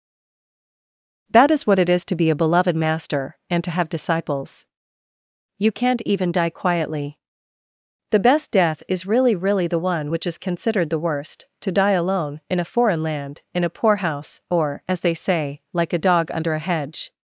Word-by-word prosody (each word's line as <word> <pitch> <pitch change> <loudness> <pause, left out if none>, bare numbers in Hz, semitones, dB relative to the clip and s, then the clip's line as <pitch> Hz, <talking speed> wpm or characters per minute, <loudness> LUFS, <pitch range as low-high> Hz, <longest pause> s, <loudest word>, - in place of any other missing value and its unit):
That 255 +7 +8
is 295 -5 +1
what 200 -2 +5
it 180 -1 +3
is 180 0 +3
to 190 - -1
be 165 -1 +2
a 155 - +2
beloved 175 +2 +3
master, 160 -2 -2
and 175 -1 0
to 175 - -2
have 170 -1 -1
disciples. 160 -4 -3 0.9
You 215 +2 +3
can't 250 +2 0
even 185 -3 0
die 170 -1 +1
quietly.... 155 -5 -2 0.9
The 210 -2 +4
best 285 +7 +3
death 170 -6 +2
is 185 -1 -2
really 235 +3 +3
really 190 0 0
the 170 -1 -1
one 165 -4 -2
which 165 +2 -2
is 170 -1 -2
considered 185 -2 -2
the 160 - 0
worst: 150 -2 -4
to 195 - -2
die 195 +2 +3
alone, 170 -5 -1
in 180 - +1
a 175 - -4
foreign 220 -9 +2
land, 145 -2 -5
in 180 - +1
a 170 - 0
poor 215 +3 +3
house, 160 -8 -4
or, 155 -5 0
as 185 -1 0
they 170 -1 +1
say, 155 -5 -2
like 170 -1 -1
a 170 0 -1
dog 170 -3 +4
under 160 -1 -2
a - - -2
hedge. 155 -3 -3
170 Hz, 185 wpm, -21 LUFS, 160-190 Hz, 0.9 s, That